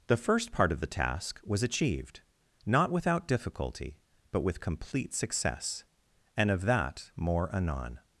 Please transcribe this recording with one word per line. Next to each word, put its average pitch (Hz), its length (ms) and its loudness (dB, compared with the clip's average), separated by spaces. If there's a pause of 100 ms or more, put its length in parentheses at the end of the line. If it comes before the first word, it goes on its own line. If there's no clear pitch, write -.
"The 120 100 6
first 226 340 2
part 90 200 4
of 76 100 -2
the - 60 -2
task - 580 -4
was 104 180 0
achieved, 101 580 -2 (440)
not 143 260 4
without 170 360 0
difficulty, 71 720 -4 (340)
but 95 100 2
with 87 180 0
complete - 540 -4
success, - 720 -2 (520)
and 104 160 4
of 95 120 2
that 95 520 0
more 85 400 0
anon. 67 440 -2 (200)